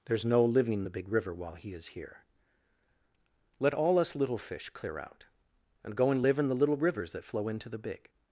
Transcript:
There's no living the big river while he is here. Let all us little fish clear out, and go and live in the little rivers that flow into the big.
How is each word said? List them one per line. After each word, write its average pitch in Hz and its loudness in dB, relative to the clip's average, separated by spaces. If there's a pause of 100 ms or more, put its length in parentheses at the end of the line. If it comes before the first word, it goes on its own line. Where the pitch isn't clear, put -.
There's 110 -2
no 120 6
living 117 4
the 95 -4
big 92 -8
river 101 0
while 85 -10
he 95 -12
is 82 -12
here. - -14 (1300)
Let 139 2
all 175 4
us 165 0
little 131 0
fish - -10
clear 78 -8
out, - -16 (580)
and 107 -10
go 127 4
and 131 2
live 135 4
in 147 2
the 131 0
little 147 4
rivers 135 -2
that 85 -8
flow 107 -4
into 110 -6
the 110 -8
big. - -10 (220)